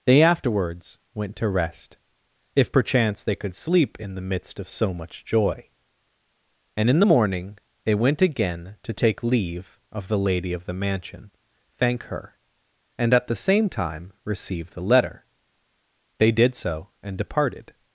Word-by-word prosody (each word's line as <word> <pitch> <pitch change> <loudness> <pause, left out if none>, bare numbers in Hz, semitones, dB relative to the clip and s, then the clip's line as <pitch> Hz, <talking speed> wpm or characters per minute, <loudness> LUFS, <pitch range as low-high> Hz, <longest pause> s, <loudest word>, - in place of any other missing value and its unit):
They 135 +4 +8
afterwards 105 - +1 0.2
went 105 -1 -6
to 110 - 0
rest, 85 -4 -3 0.6
if - - +4
perchance 115 -5 +2
they 105 -3 -1
could 95 -3 -7
sleep 165 - +1
in 100 -3 -8
the 95 - -8
midst 95 -1 -5
of - - -9
so 95 - -1
much 85 -1 -11
joy, 110 -3 0 1.1
and 110 +2 +2
in 140 +7 +5
the 200 - +7
morning 105 - +3 0.3
they 110 - +4
went 130 +8 +2
again 100 - 0
to - - -5
take 115 +2 +1
leave 95 - -2
of 100 -3 -8
the 105 - +1
Lady 90 -2 0
of 90 0 -6
the 90 - -5
mansion, 95 -1 -5 0.4
thank 125 -1 0
her, - - -10 0.6
and 120 0 +3
at 125 0 +4
the 115 - -1
same 200 +1 +3
time 85 - -5
receive 95 -4 -5
the 90 - -9
letter, 125 +6 +3 0.9
they 110 +1 +6
did 120 +3 +4
so 85 -4 -5
and 100 -1 -8
departed. 145 +5 -2
105 Hz, 160 wpm, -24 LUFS, 90-120 Hz, 1.1 s, They